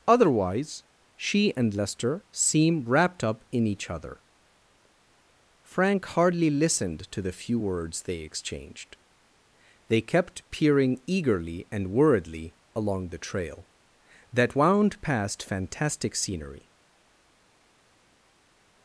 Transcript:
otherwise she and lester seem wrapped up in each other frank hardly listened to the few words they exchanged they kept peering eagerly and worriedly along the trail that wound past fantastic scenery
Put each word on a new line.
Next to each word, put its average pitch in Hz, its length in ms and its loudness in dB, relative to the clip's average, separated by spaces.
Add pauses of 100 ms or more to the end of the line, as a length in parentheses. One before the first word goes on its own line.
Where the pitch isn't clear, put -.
otherwise 139 760 2 (320)
she 202 400 2
and 117 180 0
lester 117 580 -4
seem 156 540 2
wrapped 156 380 0
up 113 280 -2
in 117 160 2
each - 220 -4
other 80 320 -12 (1400)
frank 190 440 0
hardly 170 440 2
listened 120 640 -2
to 107 100 -6
the 90 100 -4
few 117 280 -4
words 90 460 -4
they 85 160 -6
exchanged - 760 -12 (920)
they 113 120 4
kept - 500 -2
peering 139 540 2
eagerly 101 680 -2
and 98 200 -4
worriedly 82 640 2 (200)
along 95 340 -2
the 85 80 -10
trail 82 500 -8 (640)
that 120 260 0
wound 196 460 4
past 107 420 -2
fantastic 107 720 -4
scenery 71 540 -8 (2250)